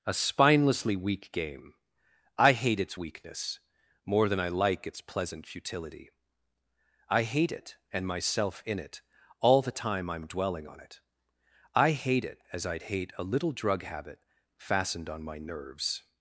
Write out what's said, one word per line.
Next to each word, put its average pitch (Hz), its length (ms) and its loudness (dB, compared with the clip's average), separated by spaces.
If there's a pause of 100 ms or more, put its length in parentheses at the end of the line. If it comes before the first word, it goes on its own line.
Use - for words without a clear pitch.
A 101 100 -2
spinelessly 139 840 4
Weak 95 320 -2
game. 73 440 -6 (600)
I 135 180 8
hate 113 260 2
its - 180 -4
Weakness - 640 -10 (480)
more 104 220 4
than 98 100 2
I 90 100 -2
like 92 380 0
its - 140 -10
pleasant 85 440 -6
futility. 80 640 -10 (1000)
I 113 160 2
hate 139 260 0
it - 280 -10 (140)
and 92 140 -2
myself 92 580 -2
in 104 140 -4
it 73 220 -12 (400)
all 131 200 8
the 123 120 -6
time 95 360 -4
I'm 82 200 -6
dwelling 90 400 -2
on - 140 -18
it. - 200 -20 (760)
I 151 180 6
hate 127 320 0
it 69 160 -12 (120)
as 90 140 -6
I'd 85 160 -4
hate 95 340 -4
a 90 60 -6
little 135 300 0
drug 98 320 0
habit 76 340 -10 (400)
fastened 92 500 -2
on 78 140 -8
my 78 160 -8
nerves. 73 640 -8 (180)